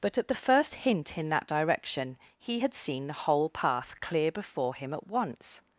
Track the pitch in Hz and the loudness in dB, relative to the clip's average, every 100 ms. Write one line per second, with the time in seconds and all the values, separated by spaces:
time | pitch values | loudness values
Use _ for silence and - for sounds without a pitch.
0 | 202 - - 254 - 262 311 - 262 190 | 0 -2 -2 -2 6 6 4 0 0 2
1 | 147 - 156 151 - 151 160 - - - | 0 -4 0 0 0 2 2 2 0 -4
2 | 131 127 - _ - 233 269 - - 131 | -4 -6 -20 _ -4 0 0 0 -2 -4
3 | 139 151 - 147 156 - 156 123 - - | -4 -4 2 4 2 0 0 0 -4 -12
4 | - 165 156 202 196 - 127 - 135 151 | -2 2 2 -2 -8 -2 -2 -2 -6 -8
5 | 180 226 196 - - - _ | -2 -2 -2 -4 -8 -8 _